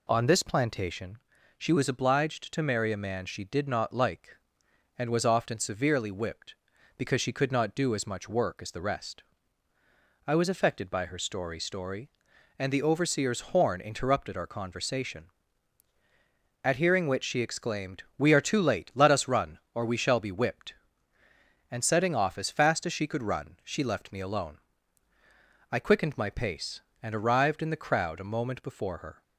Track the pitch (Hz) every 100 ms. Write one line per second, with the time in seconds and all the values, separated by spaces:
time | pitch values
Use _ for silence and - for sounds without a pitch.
0 | - 113 120 185 - 156 117 - 90 -
1 | 95 104 _ _ _ _ - 156 135 127
2 | 127 139 156 - - - 151 117 110 101
3 | 101 95 92 - 95 139 139 120 110 110
4 | 120 - - - _ _ _ _ _ -
5 | 120 117 120 113 - 113 - 104 147 143
6 | 107 95 107 - - - _ _ _ -
7 | 131 127 - - 135 127 107 - 135 104
8 | - 95 - 110 101 - 107 90 98 -
9 | - - _ _ _ _ _ _ _ _
10 | _ _ - 156 180 180 175 - 92 92
11 | 90 92 - 98 87 82 - 98 92 98
12 | 139 _ _ _ _ - 135 139 147 160
13 | 175 - 131 120 - 185 143 92 107 110
14 | 127 139 - 90 85 110 95 - - 135
15 | 127 - 85 _ _ _ _ _ _ _
16 | _ _ _ _ _ _ 135 127 170 185
17 | 160 131 - 127 117 - 117 104 95 95
18 | - - 147 147 - 214 156 101 - 120
19 | 147 139 - 120 82 85 _ 117 117 120
20 | - 120 104 92 113 - - - _ _
21 | _ _ _ _ _ _ _ 123 - 165
22 | 185 135 95 - 95 - 151 160 175 -
23 | 151 147 104 82 73 82 - - 127 98
24 | - 98 95 104 82 71 _ _ _ _
25 | _ _ _ _ _ _ _ 120 - 202
26 | 160 131 101 - 113 80 - - _ _
27 | 110 110 110 127 143 151 160 156 - 117
28 | 87 80 95 113 120 127 - - 98 85
29 | 78 - _